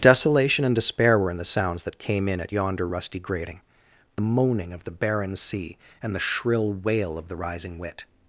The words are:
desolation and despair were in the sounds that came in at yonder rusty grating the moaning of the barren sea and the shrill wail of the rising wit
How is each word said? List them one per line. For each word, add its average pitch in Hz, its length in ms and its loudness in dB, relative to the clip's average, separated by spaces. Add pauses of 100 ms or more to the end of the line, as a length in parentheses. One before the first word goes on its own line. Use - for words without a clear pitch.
desolation 135 640 6
and 123 80 4
despair 113 460 4
were 92 100 0
in 87 80 -6
the 87 80 -6
sounds 87 380 -2
that - 160 -8
came 101 280 -2
in 92 140 -2
at 101 140 -8
yonder 95 340 -2
rusty 87 320 -4
grating 90 440 -6 (540)
the 104 60 -2
moaning 110 540 2
of 85 100 -14
the - 80 -12
barren 98 460 -2
sea - 400 -6 (260)
and 110 100 -4
the 95 120 -2
shrill 113 480 0
wail 95 440 -2
of 82 120 -10
the 87 80 -8
rising 85 420 -8
wit 85 240 -10 (260)